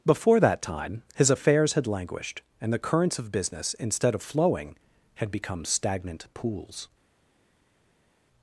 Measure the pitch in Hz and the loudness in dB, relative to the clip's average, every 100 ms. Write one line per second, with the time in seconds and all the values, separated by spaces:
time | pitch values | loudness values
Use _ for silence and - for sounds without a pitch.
0 | - 147 - 226 135 92 - 76 76 107 | 4 4 6 6 6 4 -4 -6 -6 -10
1 | _ - 135 135 - 147 151 - 120 101 | _ 2 4 6 4 4 4 0 -2 -4
2 | 90 87 - - _ _ 113 117 - 160 | -6 -8 -10 -14 _ _ -4 -4 0 2
3 | 175 - 110 101 87 - - - 113 - | 2 -2 -4 -4 -4 -6 -8 -6 -4 0
4 | 123 107 - 147 175 92 73 - _ _ | 0 0 -4 0 2 0 -6 -16 _ _
5 | _ - 107 101 - 90 78 - 107 95 | _ -8 -6 -4 -6 -8 -4 -2 -2 -4
6 | 90 82 - - 117 98 - - - _ | -6 -12 -14 -8 -6 -6 -10 -14 -16 _
7 | _ _ _ _ _ _ _ _ _ _ | _ _ _ _ _ _ _ _ _ _
8 | _ _ _ _ | _ _ _ _